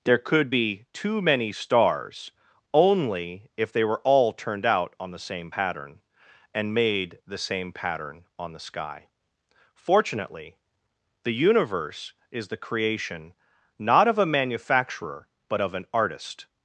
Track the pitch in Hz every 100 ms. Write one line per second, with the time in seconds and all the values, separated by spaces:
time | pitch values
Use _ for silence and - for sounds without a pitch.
0 | - 120 - 156 139 123 113 98 - -
1 | 208 214 175 135 110 - - 120 98 73
2 | 55 - - _ _ _ _ 151 185 196
3 | 131 90 87 90 - - 110 120 110 110
4 | 131 139 117 - - 104 117 98 87 _
5 | 92 87 - 92 85 101 95 73 71 -
6 | _ _ - _ _ 107 107 113 113 101
7 | 90 - - 95 - 95 90 - 92 80
8 | 76 82 87 - 85 78 - - 76 73
9 | _ _ _ _ _ _ _ _ - 196
10 | 208 117 95 82 78 _ _ _ _ _
11 | _ _ 120 117 175 233 139 92 78 -
12 | - _ _ 123 101 110 - 113 110 110
13 | - 85 80 _ _ _ _ _ 107 135
14 | 220 208 175 147 127 117 - 131 123 -
15 | 80 71 - _ _ 104 98 92 - 117
16 | 107 - - - - _